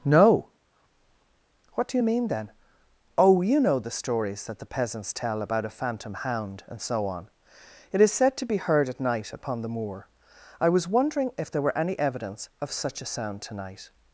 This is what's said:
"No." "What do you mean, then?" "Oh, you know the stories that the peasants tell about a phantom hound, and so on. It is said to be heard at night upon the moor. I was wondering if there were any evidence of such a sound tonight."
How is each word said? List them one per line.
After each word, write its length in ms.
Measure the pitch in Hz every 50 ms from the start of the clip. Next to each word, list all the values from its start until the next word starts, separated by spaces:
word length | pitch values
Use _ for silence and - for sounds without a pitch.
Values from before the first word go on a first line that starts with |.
| -
"No." 460 | 143 151 156 196 226 190 - - _ _ _ _ _ _ _ _ _ _ _ _ _ _ _ _ _ _ _ _ _ _ _ _ _ -
"What 140 | - 247
do 80 | - -
you 60 | 247
mean, 280 | 226 220 226 247 240
then?" 260 | 208 143 107 107 107 _ _ _ _ _ _ _ _ _ _ _ _ _
"Oh, 240 | - 185 196 190 180
you 180 | 180 202 269 302
know 200 | 262 196 143 127
the 120 | 104 117
stories 540 | - - - - 120 117 107 101 101 101 -
that 140 | - 110 _
the 60 | -
peasants 460 | _ - 131 123 113 - 113 101 -
tell 300 | - - - 117 110 107
about 240 | 107 98 113 113 107
a 40 | 107
phantom 440 | - - 135 123 117 107 - 110 98
hound, 500 | - - 131 120 113 107 98 98 98 -
and 140 | - 107 107
so 240 | - - 123 110 104
on. 240 | 98 92 87 95 - _ _ _ _ - - - - - - - _
It 80 | - 190
is 140 | 214 208 -
said 240 | - 254 269 269
to 80 | - 254
be 100 | 233 220
heard 320 | 185 - - 160 147 143
at 140 | 127 123 -
night 320 | 135 127 120 110 107 - -
upon 260 | - - - 127 117
the 100 | 113 113
moor. 380 | 117 113 110 104 95 95 - _ _ _ _ _ - - - - - -
I 80 | - 170
was 180 | 175 185 165
wondering 440 | 175 202 240 269 302 - 294 262 247 -
if 140 | - 160 -
there 100 | - 151
were 160 | 139 143 -
any 220 | - 160 180 190 -
evidence 480 | 147 139 123 120 110 98 101 - - - _ _
of 100 | 143 -
such 300 | - - - 135 - -
a 100 | 127 -
sound 300 | - - 113 107 101 98
tonight." 500 | - - 110 101 95 95 95 - - - _ _ _ _